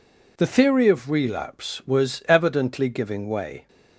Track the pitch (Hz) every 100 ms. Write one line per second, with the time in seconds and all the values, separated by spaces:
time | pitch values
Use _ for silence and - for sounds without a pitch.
0 | _ _ _ _ 170 - 277 262 233 151
1 | 123 151 127 92 71 - - - - 135
2 | 131 - - 165 170 143 127 127 131 117
3 | 104 101 101 107 82 71 _ _ _